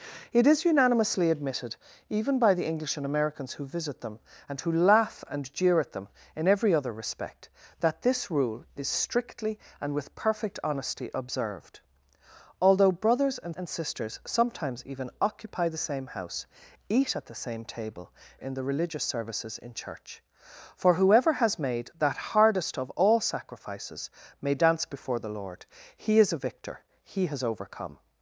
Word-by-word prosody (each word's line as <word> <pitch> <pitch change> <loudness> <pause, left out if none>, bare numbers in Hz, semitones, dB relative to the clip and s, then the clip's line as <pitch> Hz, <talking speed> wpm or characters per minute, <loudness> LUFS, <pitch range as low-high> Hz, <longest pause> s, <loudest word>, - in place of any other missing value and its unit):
It 240 +2 +6
is 310 +3 +6
unanimously 245 - +4
admitted, 135 -6 -2 0.3
even 255 +6 +1
by 220 -5 +7
the 180 - -2
English 155 -2 -2
and 140 - -5
Americans 150 -1 -2
who 145 - -8
visit 150 -1 -6
them, 110 0 -8 0.3
and 140 -1 -6
who 165 +5 -1
laugh 205 +7 +5
and 140 -1 -6
jeer 180 +2 +4
at 150 - -3
them 95 0 -8 0.3
in 160 +3 -2
every 200 0 +5
other 135 -7 +1
respect, 110 +1 -8 0.3
that 160 -1 0
this 250 -5 +1
rule 125 -7 -1
is 140 0 -3
strictly 220 -3 -1 0.2
and 145 0 -3
with 145 -1 -5
perfect 215 -2 -1
honesty 145 -3 -3
observed; 110 - -5 0.8
although 195 +1 +7
brothers 245 +9 +2
and 170 -1 -8
and 175 +1 -8
sisters 145 -10 -5
sometimes 155 - -1
even 135 -2 -7
occupy 205 -4 -1
the 160 -1 -3
same 135 -3 -3
house, 95 -8 -7 0.4
eat 260 +5 +2
at - - -6
the - - -15
same 115 -2 -6
table, 110 -6 -9 0.2
in 135 0 -7
the 130 0 -5
religious 150 +3 -2
services 115 -2 -4
in 120 0 -15
church. - - -10 0.5
For 180 -1 +6
whoever 225 - +5
has 215 -4 +2
made 120 -5 -3
that 145 -2 -1
hardest 215 -5 +4
of 130 0 -3
all 215 +5 +5
sacrifices - - -6 0.3
may 140 0 +1
dance 165 +3 +4
before 130 -3 -4
the 110 - -7
Lord; 100 -4 -9 0.3
he 215 0 +1
is 210 -4 +7
a 165 - -1
victor, 130 -3 -8 0.2
he 190 -2 -1
has 145 -5 -4
overcome. 115 -3 -6
160 Hz, 165 wpm, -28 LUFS, 130-210 Hz, 0.8 s, by